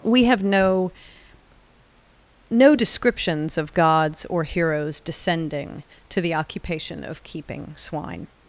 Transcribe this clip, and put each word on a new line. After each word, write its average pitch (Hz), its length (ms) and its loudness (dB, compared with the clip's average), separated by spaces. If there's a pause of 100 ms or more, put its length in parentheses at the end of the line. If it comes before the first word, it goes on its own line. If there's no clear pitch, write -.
We 240 200 6
have 233 200 4
no 190 480 2 (1600)
no 262 260 8
descriptions 180 800 0
of 151 180 -4
gods 160 540 2
or 175 140 -2
heroes 151 580 -2
descending 156 840 -6 (240)
to - 120 -2
the 165 140 -2
occupation 156 720 -6
of - 180 -12
keeping - 540 -14
swine. - 540 -8 (180)